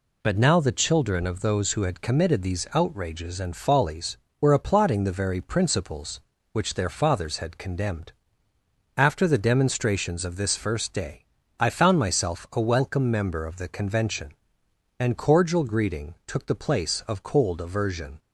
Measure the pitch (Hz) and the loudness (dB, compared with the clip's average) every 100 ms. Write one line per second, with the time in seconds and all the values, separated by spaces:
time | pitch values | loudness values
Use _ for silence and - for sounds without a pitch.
0 | _ _ 110 98 127 175 135 95 - 160 | _ _ -2 4 4 4 2 0 2 2
1 | 110 90 90 90 110 104 101 - 92 87 | 2 0 -2 -2 0 0 0 -2 -2 -4
2 | - 135 185 120 92 90 - 151 175 120 | -2 0 2 0 0 -4 -2 0 -2 -4
3 | 85 80 85 90 90 82 - 143 87 80 | -8 -8 -8 -6 -6 -4 2 2 2 -4
4 | - - _ _ 147 143 - 208 208 104 | -10 -12 _ _ 4 4 4 2 4 2
5 | 98 92 95 92 - 175 185 104 - 76 | 0 0 -2 -4 -2 0 0 0 -4 -12
6 | - - _ _ _ 113 - - 90 - | -12 -16 _ _ _ -4 -4 -4 -4 0
7 | 151 120 80 - 82 - 95 87 101 82 | 0 0 -4 -6 -10 -10 -8 -4 -4 -6
8 | 82 _ _ _ _ _ _ _ _ - | -12 _ _ _ _ _ _ _ _ 2
9 | 143 - 185 131 113 127 135 - 117 98 | 2 4 2 4 4 4 2 2 0 0
10 | - 87 90 87 101 - 104 113 - - | -2 -6 -6 -4 -2 -2 -2 -4 -4 -6
11 | 78 - _ _ _ - 117 - 175 180 | -8 -12 _ _ _ -2 -2 4 4 4
12 | 101 - 87 87 - 120 110 123 135 143 | 2 0 -2 -4 -6 -2 2 2 2 0
13 | 123 113 98 82 80 87 90 - 101 113 | 0 0 0 -2 -6 -8 -10 -6 -2 0
14 | 110 - 73 _ _ _ _ _ _ _ | 0 -4 -10 _ _ _ _ _ _ _
15 | 123 113 - 160 170 170 131 107 104 78 | -2 0 4 6 6 0 0 0 0 -4
16 | 76 - - 139 - - - 104 80 - | -10 -14 -8 -8 -4 -4 0 0 0 -6
17 | - 101 - 147 107 82 87 98 101 85 | -4 -8 0 2 2 -2 -4 -2 -2 -4
18 | 71 71 _ | -10 -14 _